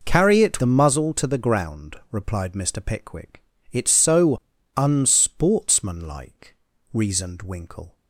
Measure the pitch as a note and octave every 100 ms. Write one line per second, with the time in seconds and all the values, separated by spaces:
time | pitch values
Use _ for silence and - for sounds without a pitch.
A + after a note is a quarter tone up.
0 | - E3 G3 G#3 G#3+ - B2 B2+ D3 C#3+
1 | D#3 D3+ C#3 C3+ A#2 G#2+ E2 D2+ D2 -
2 | _ A2 - G#2+ F#2 G2 F2+ - - A2
3 | - E2 - - _ _ - A#2+ - -
4 | - E3 E3+ A#2+ _ _ _ - C#3+ C#3+
5 | C3 - - _ D#3+ G#3+ - - G2+ E2+
6 | D#2+ D2 B1+ _ - _ _ _ _ A2+
7 | G#2+ F#2 F#2 F2 F#2 F2+ E2+ - F2 _